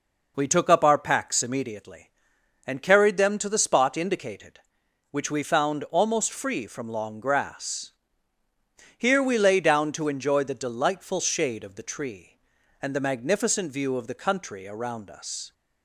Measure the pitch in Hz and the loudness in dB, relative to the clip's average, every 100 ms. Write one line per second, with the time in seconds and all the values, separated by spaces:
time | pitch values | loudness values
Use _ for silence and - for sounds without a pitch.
0 | _ _ _ - 143 175 170 165 151 147 | _ _ _ -4 2 2 6 6 6 4
1 | - 131 - - 120 135 123 101 - 82 | 4 0 0 -4 -2 -4 -6 -10 -16 -20
2 | _ _ _ _ _ _ - 135 - 202 | _ _ _ _ _ _ -10 -8 6 6
3 | 208 185 196 202 208 208 - 151 131 160 | 6 4 2 0 -4 -2 2 4 4 0
4 | 185 180 123 98 82 _ _ _ _ _ | -4 -4 -6 -12 -18 _ _ _ _ _
5 | _ 143 135 147 139 160 147 151 143 165 | _ -6 -2 -4 0 2 2 -2 -2 0
6 | 220 226 - - 269 196 101 - 113 113 | 2 0 -2 -4 -4 -4 -6 -10 -8 -6
7 | 110 107 127 139 101 - - - - _ | -6 -6 0 0 -2 -10 -10 -10 -12 _
8 | _ _ _ _ _ _ _ _ - _ | _ _ _ _ _ _ _ _ -20 _
9 | 240 277 262 233 202 190 160 151 151 143 | 2 2 2 4 4 4 4 4 2 -2
10 | 151 139 135 143 135 127 127 117 151 190 | -4 -2 0 0 0 -4 -6 0 -2 -2
11 | - 185 - - 147 107 101 98 - - | -6 -4 -2 -2 -2 -4 -12 -14 -12 -8
12 | 139 95 - _ _ _ _ _ 139 135 | -8 -10 -20 _ _ _ _ _ -4 -2
13 | 139 131 127 208 220 - 170 131 139 127 | -2 -2 -2 0 0 -2 -4 -4 -2 -4
14 | 127 123 - 196 - 98 95 104 120 117 | -6 -6 -2 -4 -6 -14 -12 -8 -8 -8
15 | 95 71 - - - _ _ _ | -12 -16 -12 -12 -12 _ _ _